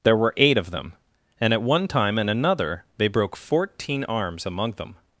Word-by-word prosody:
There 110 0 +6
were 115 +1 +2
eight 140 -3 +6
of 90 -4 -2
them, 90 - -8 0.5
and 115 -1 +3
at 115 - +1
one 155 +10 +2
time 105 - +1
and 105 -2 0
another 155 - 0
they 105 -2 +3
broke 105 -1 -1
fourteen 150 -4 -3
arms 95 -6 -4
among 105 +5 -4
them. 100 - -12
110 Hz, 195 wpm, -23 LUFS, 105-140 Hz, 0.5 s, There